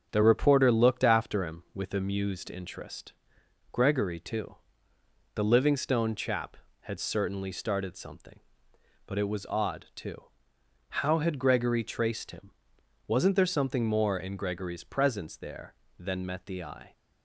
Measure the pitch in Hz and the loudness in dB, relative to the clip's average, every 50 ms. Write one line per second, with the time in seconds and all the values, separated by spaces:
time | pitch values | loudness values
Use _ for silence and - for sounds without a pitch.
0 | _ _ - 107 107 110 110 - - 143 139 135 131 127 117 113 117 127 127 - | _ _ 2 6 6 6 6 6 6 6 6 8 6 6 6 6 6 4 4 4
1 | - 120 113 113 - - - 101 90 80 80 85 _ _ _ 98 98 - - 98 | 4 6 6 4 2 0 -4 -4 -4 -4 -8 -12 _ _ _ -8 -6 -4 -2 -2
2 | 95 98 98 101 101 101 95 90 - - - 90 90 - - - - - - - | -2 0 -2 0 0 -2 -4 -6 -8 -10 -10 -10 -10 -10 -10 -12 -12 -10 -12 -14
3 | - - _ _ _ _ _ _ _ _ _ _ _ _ - - 123 143 151 135 | -16 -18 _ _ _ _ _ _ _ _ _ _ _ _ 0 2 2 4 4 2
4 | 107 90 85 85 _ - 113 113 101 - - _ _ _ _ _ _ _ _ _ | -2 -2 -4 -6 _ -6 -6 -6 -6 -8 -14 _ _ _ _ _ _ _ _ _
5 | _ _ _ _ _ _ _ - 104 107 113 127 135 147 147 131 - - 135 120 | _ _ _ _ _ _ _ -2 2 4 4 6 6 4 0 0 0 0 0 0
6 | 113 110 110 - - - 104 87 - - - - _ _ _ _ _ - 101 - | 2 0 -2 -4 -4 -4 -4 -4 -6 -8 -14 -20 _ _ _ _ _ -10 -8 -8
7 | - - - 107 101 90 98 98 95 95 90 - - 113 101 98 98 92 85 - | -6 -4 -2 -2 -2 0 -2 -4 -6 -6 -8 -6 -4 -4 -2 -2 -4 -6 -10 -12
8 | - 76 78 80 _ - - - _ _ _ _ _ _ _ _ _ _ _ _ | -14 -14 -14 -16 _ -20 -20 -20 _ _ _ _ _ _ _ _ _ _ _ _
9 | _ - 98 101 104 101 107 104 95 - 101 107 104 92 82 80 - _ _ - | _ -4 -2 0 0 0 -2 -4 -4 -4 -2 0 0 -2 -2 -6 -14 _ _ -10
10 | - 104 - - - _ _ _ _ _ _ _ _ _ _ _ _ _ - - | -10 -10 -10 -10 -16 _ _ _ _ _ _ _ _ _ _ _ _ _ -8 -4
11 | - 143 160 160 147 170 156 131 120 131 127 123 120 120 120 117 113 - - - | 0 2 2 2 2 -2 -2 2 2 4 4 4 2 0 0 0 -2 -4 -4 -2
12 | 117 113 113 - - - - - - 101 _ _ _ _ _ _ _ _ _ _ | -2 -2 -2 -4 -10 -12 -14 -16 -18 -20 _ _ _ _ _ _ _ _ _ _
13 | _ - 110 127 151 196 185 196 185 175 - 151 135 131 - 127 117 110 110 110 | _ 0 0 2 2 4 4 2 0 2 2 0 0 0 0 0 0 2 2 2
14 | 110 104 98 90 85 95 98 92 98 92 90 95 95 87 87 85 - _ - - | 2 2 0 -2 -4 -6 -6 -4 -4 -4 -4 -4 -6 -6 -6 -8 -12 _ -2 0
15 | 139 139 117 104 82 78 - _ - 73 71 - - - _ _ _ _ _ - | 0 2 0 -2 -8 -10 -12 _ -10 -10 -10 -10 -14 -16 _ _ _ _ _ -8
16 | 87 95 92 92 92 92 92 92 _ - 95 92 85 76 - - 62 - _ _ | -4 -4 -2 -2 -2 -4 -6 -8 _ -8 -6 -6 -6 -8 -10 -12 -16 -20 _ _
17 | _ _ _ _ | _ _ _ _